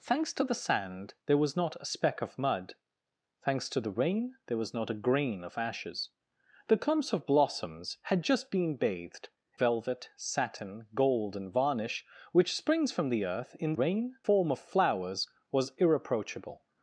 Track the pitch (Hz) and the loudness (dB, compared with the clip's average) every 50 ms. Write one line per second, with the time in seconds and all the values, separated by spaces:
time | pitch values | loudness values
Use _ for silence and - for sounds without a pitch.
0 | - - 247 302 320 - - - 294 254 247 - - - 131 110 98 92 92 92 | 0 0 0 0 0 -4 -2 -4 -2 -2 -2 -4 0 0 0 0 0 -4 -8 -10
1 | 98 - - _ _ - 147 147 151 143 - 180 175 156 - - - - - - | -10 -12 -14 _ _ 2 4 4 4 2 2 0 -2 -2 -4 -8 -10 -10 -4 0
2 | - 147 - - 117 - - - 135 139 113 92 95 - - _ _ _ _ _ | 0 0 0 0 -8 -6 -4 -2 -2 0 0 -2 -4 -10 -18 _ _ _ _ _
3 | _ _ _ _ _ _ _ _ _ 139 135 131 - - - 135 110 110 92 107 | _ _ _ _ _ _ _ _ _ -2 -2 -2 -4 -2 -4 -2 -2 0 0 2
4 | 131 165 190 220 240 254 254 _ _ - 120 113 113 101 - 117 110 107 110 107 | 2 2 2 0 -2 -6 -8 _ _ -4 -2 -2 -2 -4 -4 -4 -4 -2 -4 -2
5 | 104 123 127 143 147 127 104 92 87 87 - 120 117 117 104 - - 90 85 - | 2 2 2 2 2 -2 -4 -6 -8 -8 -6 -4 -4 -4 -6 -8 -10 -10 -8 -10
6 | - - _ _ _ _ _ _ _ _ _ _ _ - 226 214 - 285 311 311 | -12 -12 _ _ _ _ _ _ _ _ _ _ _ 2 2 2 4 0 2 2
7 | 269 - - 170 - - 139 143 143 - - - - 85 80 80 90 - - _ | 2 0 -2 -2 2 4 4 4 4 4 0 -8 -8 -8 -10 -10 -10 -12 -12 _
8 | _ - 190 180 156 - 277 - - _ - 185 175 165 147 120 131 113 95 87 | _ 0 0 0 2 2 0 0 0 _ -2 0 0 0 0 0 0 0 0 -2
9 | 85 87 - - - - _ _ _ _ _ - 127 120 120 117 110 127 127 - | -8 -12 -14 -18 -20 -20 _ _ _ _ _ 2 2 2 2 2 -2 -4 -4 -4
10 | - - _ - - - - 143 127 113 - - 107 95 98 113 110 104 110 127 | -8 -20 _ -12 -10 -4 -2 -2 -2 -2 -4 -10 -10 -10 -10 -12 -14 _ 0 2
11 | 135 135 127 113 107 101 95 101 98 92 92 123 135 147 139 113 107 117 - - | 4 4 4 2 0 -2 -4 -6 -8 -2 0 0 2 2 0 -2 -4 -4 -6 -10
12 | - _ - - - - - 175 180 - - - - - 311 330 311 247 - - | -10 _ -20 -20 -20 4 4 4 4 4 -2 -4 0 0 2 2 2 0 0 -2
13 | 156 131 120 110 98 90 90 107 127 - - - 165 156 156 104 127 160 190 214 | 0 2 2 0 0 0 -2 -4 -6 -8 -8 -6 -4 -2 0 2 2 2 2 0
14 | 240 254 254 _ _ - 208 196 180 156 - - - - - 190 185 151 113 95 | -2 -4 -8 _ _ 4 4 4 4 2 0 -2 -4 -2 2 2 4 4 2 0
15 | 90 92 95 - - - _ _ _ _ - 135 127 127 _ - 185 165 156 139 | -2 -4 -4 -6 -6 -8 _ _ _ _ 0 0 0 0 _ 2 4 4 4 2
16 | - - 127 110 101 - - - - - - - _ _ _ _ | 2 -2 -2 -2 -2 -6 -10 -12 -12 -12 -14 -14 _ _ _ _